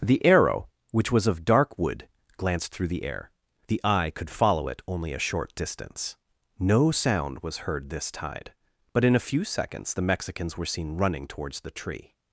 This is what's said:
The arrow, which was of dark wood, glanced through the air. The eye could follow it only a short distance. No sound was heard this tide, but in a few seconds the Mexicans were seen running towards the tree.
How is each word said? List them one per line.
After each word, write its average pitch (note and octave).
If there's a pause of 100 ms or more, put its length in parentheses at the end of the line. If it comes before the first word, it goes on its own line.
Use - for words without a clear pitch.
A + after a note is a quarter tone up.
The B2
arrow, B2 (260)
which A2
was A2+
of E2+
dark B2
wood, C2 (300)
glanced F2
through F#2
the E2
air. G#1+ (340)
The -
eye F#2+
could D#2+
follow E2
it B1
only E2
a C2
short -
distance. - (400)
No A2+
sound D#2+
was D#2+
heard C#2
this D2
tide, - (400)
but A#2+
in B2
a A#2
few D3
seconds -
the F#2+
Mexicans F2+
were E2+
seen D#2+
running E2+
towards C#2+
the -
tree. - (180)